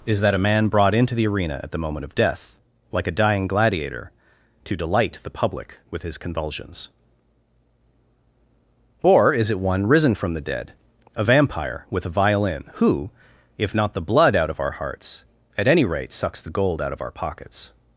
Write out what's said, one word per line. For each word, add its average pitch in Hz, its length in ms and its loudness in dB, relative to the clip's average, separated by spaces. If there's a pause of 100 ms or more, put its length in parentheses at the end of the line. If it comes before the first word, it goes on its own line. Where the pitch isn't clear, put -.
Is 107 180 -2
that 101 120 4
a 95 140 2
man 107 200 2
brought 101 280 4
into 120 180 2
the 113 140 0
arena 87 340 -2
at 76 100 -12
the 78 60 -6
moment 78 260 -6
of 71 120 -14
death, - 400 0 (360)
like 90 140 -2
a 85 120 -2
dying 107 280 2
gladiator, 92 680 -2 (520)
to - 120 -4
delight 87 460 -2
the - 80 -14
public - 480 -6 (140)
with 85 100 -8
his 82 160 -8
convulsions? - 720 -8 (2250)
Or 156 280 6
is 113 200 0
it 98 80 0
one 95 260 0
risen 139 300 4
from 87 180 -4
the 80 80 -4
dead, 64 320 -6 (420)
a 110 80 -4
vampire 101 680 2
with 92 160 -4
a 85 80 -6
violin, 98 500 2 (100)
who, 87 360 0 (480)
if 104 160 -2
not 107 200 0
the 92 80 -4
blood 113 340 4
out 80 140 2
of 76 100 -8
our 69 120 -2
hearts, - 520 -10 (320)
at 104 120 0
any 156 160 4
rate 73 280 -4
sucks - 300 -4
the - 80 -12
gold 90 300 -2
out 71 120 -4
of - 100 -10
our 60 100 -8
pockets? - 600 -10 (240)